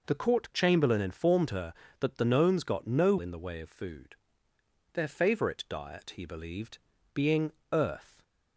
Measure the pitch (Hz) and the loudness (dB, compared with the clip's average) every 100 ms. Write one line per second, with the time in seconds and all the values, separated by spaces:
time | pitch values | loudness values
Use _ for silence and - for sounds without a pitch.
0 | - 143 240 240 - - 180 175 139 107 | -4 -2 2 0 -2 0 4 4 4 2
1 | 95 - 170 180 160 95 85 - - _ | 0 0 2 2 2 -2 -6 -12 -20 _
2 | 131 - 117 127 175 185 - 104 110 127 | -6 0 2 4 4 2 0 -4 0 2
3 | 185 202 87 85 90 85 80 - 95 73 | 2 2 -2 -8 -8 -8 -10 -10 -10 -10
4 | 64 - _ _ _ _ _ _ _ - | -18 -20 _ _ _ _ _ _ _ -6
5 | 151 - 180 226 104 - - - 71 82 | -6 0 0 2 -2 -4 -8 -10 -10 -14
6 | - - 85 90 85 90 110 - _ _ | -16 -14 -10 -10 -10 -10 -10 -16 _ _
7 | _ - 147 156 156 _ _ 160 117 69 | _ -2 0 0 -2 _ _ 0 0 -4
8 | - _ _ _ _ | -16 _ _ _ _